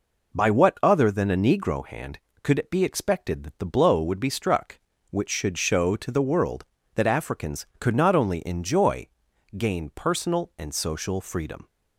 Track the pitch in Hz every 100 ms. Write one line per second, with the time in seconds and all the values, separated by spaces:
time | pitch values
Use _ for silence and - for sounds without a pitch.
0 | _ _ _ 98 107 107 185 - 165 196
1 | 110 101 101 92 107 139 95 71 - 58
2 | 65 71 _ _ - 143 - 185 185 -
3 | - 190 - 73 73 _ 90 120 170 90
4 | 80 95 131 - 190 151 - - _ _
5 | _ 101 - - 104 85 - 95 87 107
6 | - 127 135 170 80 60 - _ _ -
7 | 110 131 - - 78 71 - _ 123 113
8 | 175 180 104 85 - 87 87 170 170 64
9 | - _ _ _ _ 98 113 87 76 -
10 | 165 175 - 170 170 - - - 82 78
11 | - 95 - 90 78 - - _ _